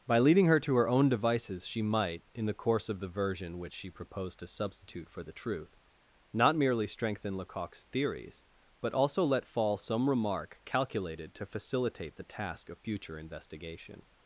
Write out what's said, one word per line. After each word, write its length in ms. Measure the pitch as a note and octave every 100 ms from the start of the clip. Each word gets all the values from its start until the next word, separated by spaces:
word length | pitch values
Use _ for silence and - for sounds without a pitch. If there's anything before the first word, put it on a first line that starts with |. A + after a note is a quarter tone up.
| -
By 120 | A#2
leading 280 | C3+ F3+ F3
her 120 | D#3
to 160 | C#3+
her 140 | C3+ A#2
own 200 | B2+ C#3
devices 560 | A#2+ A#2 A#2 - F2+
she 160 | - A2+
might, 420 | G#2+ A2 F#2 E2+ _
in 120 | -
the 80 | G#2+
course 360 | G2+ A#2 A2+ -
of 100 | G2
the 80 | F#2+
version 520 | F#2 G2 F#2 F2 F2
which 140 | F2
she 160 | - F#2+
proposed 500 | - - - F#2 -
to 80 | F2
substitute 640 | - G2+ - - F2+ D#2+
for 140 | -
the 80 | E2
truth, 460 | - A#2+ F2+ D#2+ - _ _ _ _ _
not 220 | A2 B2+
merely 320 | D#3+ C3+ A#2+ G#2
strengthen 500 | - A2+ G#2 G2+ F#2+
Lecoq's 480 | F2+ G2 F2 -
theories, 580 | - B2+ C#3 D2 - - _ _ _ _
but 120 | A#2
also 300 | - C#3+ -
let 220 | D#3+ B2+
fall 320 | - - G#2+ G2+
some 320 | - A2+ C3+
remark 500 | B2+ G#2+ F2+ D#2 -
calculated 680 | - C3 C3+ A2 F2+ D#2+ D#2+
to 100 | -
facilitate 720 | G2+ G#2 - B2+ A#2+ - D#2+
the 80 | -
task 460 | - - G2 D#2+ -
of 100 | -
future 380 | - G#2 - D#2+
investigation. 840 | D#2+ D#2 - D#2 E2 E2 - - _ _